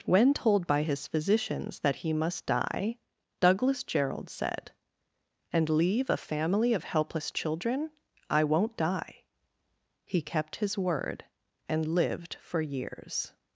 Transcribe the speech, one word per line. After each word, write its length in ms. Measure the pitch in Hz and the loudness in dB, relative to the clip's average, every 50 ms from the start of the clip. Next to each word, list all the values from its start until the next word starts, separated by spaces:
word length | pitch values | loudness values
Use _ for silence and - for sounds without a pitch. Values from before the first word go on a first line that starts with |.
| _ | _
When 280 | - 175 190 240 269 285 | 4 4 6 6 4 4
told 320 | - - 233 202 196 175 | 4 2 2 2 2 2
by 180 | - 147 147 151 | 2 0 0 2
his 240 | 160 143 - - | 0 -2 -4 -4
physicians 720 | - - 156 156 185 208 220 - - 151 139 - - - - | -2 -2 -2 2 2 2 2 2 -2 -4 -4 -4 -6 -6 -2
that 180 | - 143 139 | -2 -2 -2
he 160 | - - 160 156 | 0 -2 -2 0
must 320 | 156 156 170 - - _ | 0 0 -2 -4 -6 _
die, 520 | - 123 123 - - - - 190 220 233 _ _ _ _ _ _ _ _ _ | -2 0 0 0 -2 -2 -2 -2 -4 -4 _ _ _ _ _ _ _ _ _
Douglas 440 | - 180 190 196 254 262 269 - - | 4 4 6 6 2 0 0 -2 -6
Jerrold 460 | - - 151 139 135 - - - - | -2 0 0 0 0 -2 -6 -8 -10
said: 420 | - - - - - - - - _ _ _ _ _ _ _ _ _ _ _ _ _ _ _ _ - | -6 -4 -2 -2 -2 -6 -8 -14 _ _ _ _ _ _ _ _ _ _ _ _ _ _ _ _ 0
"And 160 | 170 160 151 | 0 2 4
leave 400 | 156 156 170 180 202 240 269 - | 4 4 4 2 2 0 0 0
a 80 | - | -2
family 560 | - - - 151 151 156 165 190 214 233 247 233 | -4 -2 -4 -2 -2 0 2 2 2 2 2 0
of 100 | 175 - | 0 -2
helpless 480 | - - 160 156 - - 156 - - | 0 0 0 0 0 -2 -6 -6 -4
children? 600 | _ - - 156 156 170 - 226 254 277 311 320 _ _ _ _ _ _ _ _ | _ -4 -2 -2 -4 -2 -2 -2 -2 -2 -4 -6 _ _ _ _ _ _ _ _
I 140 | - 151 156 | 2 2 4
won't 340 | 147 151 170 208 226 - | 4 4 2 2 0 0
die." 460 | - 156 170 190 170 - - - - _ _ _ _ _ _ _ _ _ _ _ _ _ _ _ _ _ | -2 -2 0 0 -2 -6 -8 -14 -20 _ _ _ _ _ _ _ _ _ _ _ _ _ _ _ _ _
He 160 | _ - 170 | _ -2 -2
kept 360 | - - - 160 156 _ - | -2 0 -2 -2 -2 _ -4
his 200 | - 220 196 - | -4 -4 -2 -2
word, 480 | 202 185 180 160 - - - - - - _ _ _ _ _ _ _ _ - | -2 0 0 0 -2 -2 -4 -6 -8 -12 _ _ _ _ _ _ _ _ -2
and 180 | 156 160 160 | 0 0 0
lived 480 | 156 165 180 151 123 104 92 170 - - - | 2 2 2 2 2 0 -4 -6 -12 -12 -14
for 200 | - - - 160 | -10 -4 -2 -2
years. 720 | 156 147 139 131 113 - - - - - - - - - _ _ _ _ _ | -2 -2 -4 -4 -4 -6 -8 -12 -12 -8 -6 -6 -6 -8 _ _ _ _ _